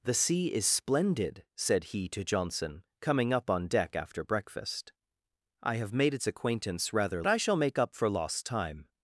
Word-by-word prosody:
"The 125 - 0
sea 170 +5 +3
is 110 - +1
splendid," 160 - +2
said - - +2
he 95 -3 -5
to 100 0 -5
Johnson, 85 -2 -2 0.2
coming 130 -5 +2
up 125 -1 +1
on 90 -1 +1
deck - - +1
after - - -5
breakfast. - - -4 0.7
"I 120 - -1
have 115 -2 -5
made 140 +3 +4
its 135 - -3
acquaintance 105 -7 -2
rather 105 -2 0
I 210 +2 +6
shall 215 -3 +3
make 145 -3 +1
up 120 - +2
for 110 - +1
lost 100 -1 -2
time." 75 -2 -4
115 Hz, 180 wpm, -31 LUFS, 95-140 Hz, 0.7 s, I